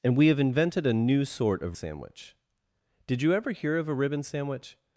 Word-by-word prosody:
And 125 0 +2
we 150 +2 +8
have 155 -2 +4
invented 155 +5 +1
a 120 - +3
new 130 +5 +2
sort 110 -8 -1
of 85 0 -7
'sandwich.' 75 -4 -12 0.7
Did 125 0 -2
you 160 +4 +4
ever 215 +7 -1
hear 160 -6 -2
of 160 -2 -3
a - - -1
ribbon 140 +1 -2
sandwich? 140 -2 -7
140 Hz, 205 wpm, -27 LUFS, 125-155 Hz, 0.7 s, we